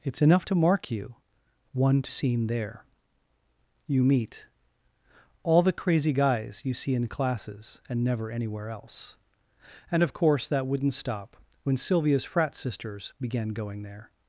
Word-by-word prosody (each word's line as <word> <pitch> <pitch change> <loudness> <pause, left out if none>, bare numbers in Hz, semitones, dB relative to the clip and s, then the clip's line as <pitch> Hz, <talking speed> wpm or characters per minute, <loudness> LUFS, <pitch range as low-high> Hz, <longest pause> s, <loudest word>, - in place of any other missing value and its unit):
It's 135 -1 -5
enough 170 +4 +7
to 195 - 0
mark 175 +1 +3
you 115 +1 -6 0.6
one 135 +1 +4
to - - -6
seen 120 -4 0
there 115 -1 -4 1.0
you 130 -2 +3
meet 130 -4 +1 1.0
all 165 +1 +6
the 185 - +4
crazy 160 -4 +2
guys 125 -7 +1
you 130 -2 -1
see 130 +2 -1
in 120 -1 0
classes 115 -5 -5
and 120 -1 -1
never 115 -3 -1
anywhere 110 -2 -5
else 110 -2 -10 0.7
and 170 0 +3
of 165 -6 +2
course 150 -7 +3
that 135 -3 0
wouldn't 140 0 0
stop 115 -5 -6 0.3
when 135 -1 +2
Sylvia's 150 -3 +2
frat 160 -5 0
sisters 105 -4 -7
began 120 -3 -3
going 105 -2 -7
there. 105 +1 -14
125 Hz, 150 wpm, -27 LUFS, 110-140 Hz, 1.0 s, enough